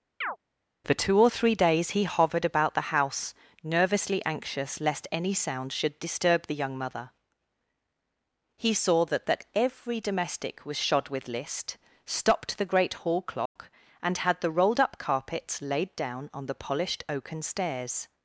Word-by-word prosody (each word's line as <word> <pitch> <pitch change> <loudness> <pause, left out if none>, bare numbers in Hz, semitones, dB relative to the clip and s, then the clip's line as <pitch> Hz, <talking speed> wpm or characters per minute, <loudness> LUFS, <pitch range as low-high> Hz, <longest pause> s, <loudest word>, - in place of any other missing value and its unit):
For - - +5
two 195 +1 +4
or 235 +1 +9
three 230 -1 +3
days 170 -2 +4
he 205 0 +2
hovered 170 -2 +3
about 155 -2 +2
the - - -1
house, 140 -2 +1 0.3
nervously 185 +4 +2
anxious 145 -3 -4
lest 150 -1 -1
any 180 +5 -1
sound 130 -7 -2
should 150 -1 -1
disturb 170 +1 +2
the 150 - -3
young 135 -3 -4
mother. 130 -1 -7 1.5
He 225 -1 +2
saw 170 -3 +4
that - - -2
that - - 0
every 240 0 0
domestic 195 -5 -3
was 150 0 -6
shod 145 -2 +2
with 135 -2 -6
list, 120 +5 -5 0.3
stopped - - +1
the 200 -2 -1
great 185 -1 +3
hall 175 +2 -1
clock, - - -7 0.3
and 180 +1 +1
had 180 0 +2
the 170 -2 +1
rolled 190 +9 +4
up 270 - +3
carpets 135 +5 -2
laid 145 +6 -2
down 130 +3 -6
on 140 0 -9
the 135 - -4
polished 145 +9 -3
oaken 155 +3 -6
stairs. 155 -9 -3
165 Hz, 160 wpm, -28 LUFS, 140-185 Hz, 1.5 s, or